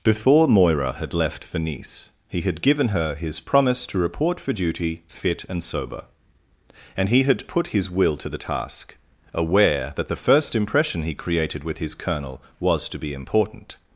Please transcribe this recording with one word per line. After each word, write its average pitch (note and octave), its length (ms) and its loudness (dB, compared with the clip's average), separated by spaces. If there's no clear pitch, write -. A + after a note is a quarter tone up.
Before C#3 440 4
Moira E2 460 4
had D2+ 200 -6
left E2 300 -2
for - 160 -6
Nice, - 500 -6
he F2 140 -4
had E2 220 -2
given C#3+ 240 2
her E2 260 0
his D#2 260 -4
promise C3 460 2
to - 140 -2
report D3+ 400 0
for - 120 -4
duty E2 560 -2
fit - 400 -4
and F2+ 160 -4
sober, B1+ 420 -6
and F#2+ 120 0
he B2 140 6
had C3 240 0
put E3+ 200 0
his F2+ 240 0
will F2 260 2
to - 100 -8
the D2 120 -6
task, - 560 -6
aware E2 640 2
that E2 120 -4
the - 80 -2
first C#3 400 2
impression G#2+ 480 0
he D#2+ 100 -2
created D#2+ 500 -2
with D#2+ 140 -6
his D#2 160 -4
Colonel C#2+ 480 -6
was F2 300 0
to E2 80 -8
be D2 160 -6
important. - 640 -2